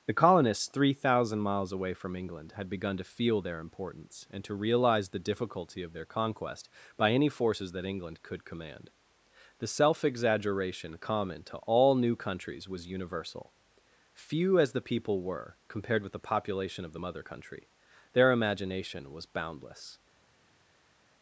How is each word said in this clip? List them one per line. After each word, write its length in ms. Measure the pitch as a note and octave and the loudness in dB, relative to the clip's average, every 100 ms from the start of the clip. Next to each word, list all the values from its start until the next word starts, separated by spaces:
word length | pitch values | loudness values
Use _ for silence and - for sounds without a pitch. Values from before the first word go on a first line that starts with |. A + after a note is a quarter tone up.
| - | -2
The 60 | |
Colonists 540 | - E3 F#3 A#2+ G2+ - | 6 8 8 6 2 -4
three 260 | C3+ C#3 | 2 2
thousand 480 | C3+ C#3 B2 A#2 G#2+ | 4 4 4 4 0
miles 300 | G2+ G2+ F#2+ | 0 -2 -2
away 220 | F#2+ F#2 | -4 -4
from 220 | F2+ F#2+ | -4 -6
England 380 | F2+ F2+ E2 D#2+ - | -6 -8 -10 -12 -10
had 100 | F#2+ | -8
begun 300 | F#2+ G2+ F#2+ | -4 -2 -4
to 60 | |
feel 360 | F2+ - A#2 G#2+ | -8 0 2 2
their 200 | F2+ E2 | 0 -8
importance, 680 | D#2+ - F2+ D2+ D#2+ - - | -10 -10 -10 -10 -18 -20 -14
and 120 | G2 | -14
to 100 | - | -8
realize 540 | G#2 G#2+ A#2+ B2 A2 F#2+ | -4 2 4 4 4 0
the 100 | G2 | -4
difficulty 640 | F2+ G#2 A2+ F#2+ E2 - | -4 -2 -4 -6 -10 -10
of 100 | E2+ | -10
their 140 | E2 D#2+ | -10 -6
conquest 640 | A2+ A2 G#2+ D#2 B1+ - - - - | -2 -2 -4 -8 -10 -16 -20 -20 2
by 140 | G#2+ | 4
any 180 | B2 D3 | 4 2
forces 420 | - A#2 G#2 F#2+ | 2 0 0 -4
that 120 | F2+ | -6
England 380 | F2+ G2 E2+ D#2+ | -6 -6 -8 -12
could 200 | - - | -12 -12
command. 460 | - E2 D#2 C2 - _ _ _ _ _ - _ | -10 -12 -12 -16 -20 _ _ _ _ _ -20 _
The 80 | A#2+ | -8
self 360 | - D3+ D#3+ | 2 2 4
exaggeration 960 | D3+ A#2+ A#2 G#2+ G2+ G2 F#2 F2 E2 E2 | 0 2 2 2 2 -2 -2 -6 -12 -12
common 460 | - A2 F#2+ D#2 | -2 -2 -2 -6
to 140 | - - - | -12 -12 2
all 260 | A#2 C3+ | 6 6
new 220 | C3 A#2+ | 6 2
countries 520 | A2+ G#2+ F#2 - D#2 F#2+ | 0 -4 -6 -8 -12 -10
was 200 | F2+ F2 | -10 -8
universal. 680 | F#2 F2 E2+ D#2 - - _ _ _ _ _ _ | -8 -6 -6 -8 -14 -18 _ _ _ _ _ _
Few 460 | - - D#3 F#3 F#3 | -20 -6 0 4 6
as 140 | C#3 | 4
the 100 | B2 | 2
people 400 | - A#2 A2+ G2 | -2 -2 0 -2
were, 360 | F2+ E2+ - - _ | -2 -6 -10 -20 _
compared 340 | A2+ G2+ A2 | -10 0 0
with 120 | G2 | 0
the 60 | G2+ | -10
population 640 | - G#2+ - F#2+ F#2+ - | -2 -2 0 -4 -4 -6
of 120 | E2+ | -10
the 60 | E2 | -8
mother 260 | F2+ D#2 | -8 -10
country, 480 | C#2+ B1+ - - _ _ _ - _ | -12 -14 -14 -18 _ _ _ -20 _
their 220 | B2 C3 | 6 8
imagination 800 | A#2+ G#2+ G2 F#2+ F#2 F2+ F2+ C#2 | 6 2 0 -2 -4 -6 -10 -12
was 120 | D#2 | -14
boundless. 720 | - F#2 E2 D#2 C2+ - - - _ _ _ _ _ _ _ _ _ _ _ _ | -8 -6 -6 -10 -14 -16 -18 -20 _ _ _ _ _ _ _ _ _ _ _ _